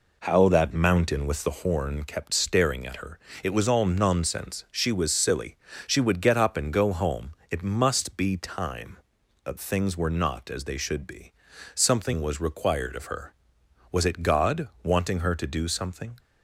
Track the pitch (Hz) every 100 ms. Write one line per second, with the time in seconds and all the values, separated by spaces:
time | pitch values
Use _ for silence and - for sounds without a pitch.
0 | _ _ - 87 95 87 78 82 85 90
1 | 82 71 71 76 - - 92 78 69 73
2 | 73 - - - - 95 80 64 62 -
3 | - - - - 92 104 104 120 101 90
4 | 101 87 82 - - - - - 123 95
5 | 80 - - 73 57 _ - - - 143
6 | 117 90 120 117 110 - 73 101 104 87
7 | 90 60 65 - _ 82 98 107 131 131
8 | - - 98 92 - - 80 62 55 -
9 | _ _ _ _ - - - 98 98 87
10 | 80 82 82 62 - 65 71 67 - 78
11 | 71 - - _ _ - - - - 120
12 | - 80 76 73 82 - 98 76 64 -
13 | - - - _ _ _ _ _ _ 90
14 | 87 85 85 76 90 160 139 - 82 87
15 | 87 92 82 85 69 80 82 - 90 -
16 | 113 120 _ _